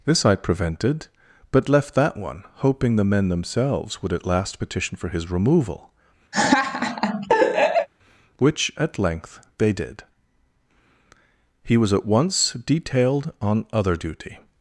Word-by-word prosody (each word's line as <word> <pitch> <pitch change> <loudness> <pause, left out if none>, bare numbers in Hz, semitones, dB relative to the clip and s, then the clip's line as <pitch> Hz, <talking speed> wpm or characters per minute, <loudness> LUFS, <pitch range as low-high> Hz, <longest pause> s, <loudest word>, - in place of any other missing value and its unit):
This 155 -1 +3
I 100 -3 +7
prevented, 90 - -2 0.4
but 135 -2 +3
left 145 0 +3
that 135 0 +2
one, 95 -2 -10
hoping 135 -3 +1
the 105 - +3
men 100 -1 +2
themselves 105 +6 -2
would 95 -2 -4
at 85 - -4
last 90 +1 -2
petition - - -5
for - - -7
his 85 +1 -6
removal, 125 - +1 2.5
which 150 +4 +2
at 155 -5 -3
length 85 -5 -4 0.2
they 110 -1 +2
did. - - -9 1.6
He 115 - +3
was 110 -3 +2
at 100 - +1
once 155 - +3
detailed 140 +2 0
on 105 +2 -1
other 95 -6 +1
duty. 80 -1 -11
110 Hz, 125 wpm, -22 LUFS, 95-140 Hz, 2.5 s, I